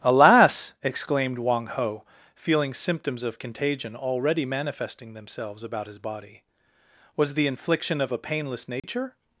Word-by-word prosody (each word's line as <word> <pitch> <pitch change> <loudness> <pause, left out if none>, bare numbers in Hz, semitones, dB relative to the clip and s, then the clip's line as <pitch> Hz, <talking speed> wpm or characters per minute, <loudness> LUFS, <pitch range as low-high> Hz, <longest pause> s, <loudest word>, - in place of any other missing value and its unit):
"Alas!" 145 - +8
exclaimed 135 -4 -1
Wang 120 -1 -1
Ho, 110 -1 -5 0.3
feeling 150 -4 0
symptoms 145 -6 +1
of 115 -2 -5
contagion 130 -1 -4
already 135 +5 -1
manifesting 135 -3 -5
themselves 105 0 -10
about 110 -2 -7
his 105 0 -16
body. 105 -1 -11 0.7
"Was 145 -1 +1
the 150 -1 +2
infliction 155 +3 -1
of 130 -2 -2
a 120 - -2
painless 135 -4 -5
nature?" 245 - -6
130 Hz, 135 wpm, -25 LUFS, 115-145 Hz, 0.7 s, Alas